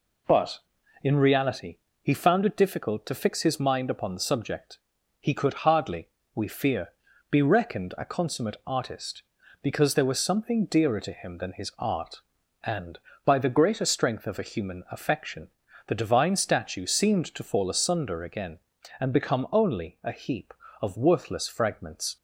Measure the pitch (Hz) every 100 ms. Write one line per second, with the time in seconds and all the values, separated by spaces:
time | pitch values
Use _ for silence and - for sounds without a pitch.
0 | _ _ - 135 87 - _ _ _ -
1 | 139 143 139 135 135 - 87 - _ _
2 | - 131 175 185 196 - 190 - - 107
3 | - - - - 170 143 139 131 131 123
4 | 113 131 - 131 - 85 _ - _ _
5 | _ _ - 139 139 - 156 160 147 85
6 | - _ _ - 104 - 139 117 85 _
7 | _ _ _ 147 143 214 220 101 90 -
8 | - - 170 - 110 - - 131 - -
9 | - - _ _ - - 143 - 143 -
10 | 131 127 - 202 214 233 175 160 156 104
11 | 101 87 92 85 92 - 101 - 117 85
12 | 82 - _ _ _ _ - 104 85 82
13 | - - - 139 131 123 175 220 - -
14 | 135 107 - 98 - - 98 90 - -
15 | - 151 - - 113 _ _ - - 113
16 | 107 120 160 196 - 143 107 - 90 -
17 | 208 196 143 - - 104 92 - - 175
18 | 143 82 85 110 92 78 _ _ - -
19 | 131 135 - 131 131 214 214 101 85 _
20 | - - - 113 - - - - 107 110
21 | 143 160 - 87 - - 110 - 82 78
22 | - -